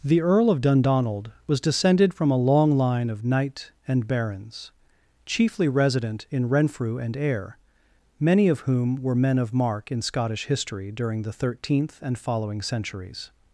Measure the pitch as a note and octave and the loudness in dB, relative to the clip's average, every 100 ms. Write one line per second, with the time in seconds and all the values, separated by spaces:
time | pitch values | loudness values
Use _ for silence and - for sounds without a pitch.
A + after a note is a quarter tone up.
0 | C#3 E3 E3+ G3+ A#3 D3+ C#3 C#3 C3 C3+ | 2 2 4 4 4 2 4 4 4 2
1 | A#2+ G#2 A2 _ - C#3+ D#3+ - F#3 F#3 | 0 -6 -10 _ -4 -2 0 2 2 4
2 | G3 - D3+ C3 B2+ C#3+ D3+ C#3 B2+ B2 | 4 2 0 2 4 4 4 4 2 0
3 | A#2+ G#2+ A#2+ C3 C#3 - - _ - C3 | -4 -4 -2 0 -2 -8 -20 _ -2 -2
4 | A2 B2+ A2+ G2 G#2+ - - _ _ _ | 0 -4 -4 -8 -14 -18 -18 _ _ _
5 | _ _ - - A3+ - D#3+ C3 C#3 B2+ | _ _ -8 0 0 2 0 2 2 0
6 | A2+ G#2+ - C3+ A#2+ C#3 D3+ - A#2 A#2+ | -4 -8 -6 -4 0 2 2 0 -6 -4
7 | A#2 A#2+ D3 A2+ F#2 - _ _ _ _ | -6 -4 -2 -4 -6 -16 _ _ _ _
8 | _ _ D3+ G3 G3 C#3 - B2+ B2 C3 | _ _ 2 4 4 2 0 0 0 -2
9 | B2+ B2 C3+ C3 A#2 B2 A#2+ G#2 - A#2+ | 0 2 2 2 0 0 0 -2 -6 -6
10 | - C3+ A2+ A2 - C3+ - G#2 G2 A2 | -4 -4 -4 -4 -4 -4 -4 -8 -10 -6
11 | A#2 A2 G#2+ - B2+ A#2 - C#3 D3+ - | -4 -4 -6 -4 -4 -4 -2 0 0 -8
12 | C#3+ A#2+ - A#2 G#2+ G#2 - A#2 G#2 G2 | -8 -6 -4 -4 -4 -6 -6 -6 -6 -10
13 | F#2 - - _ _ | -14 -16 -18 _ _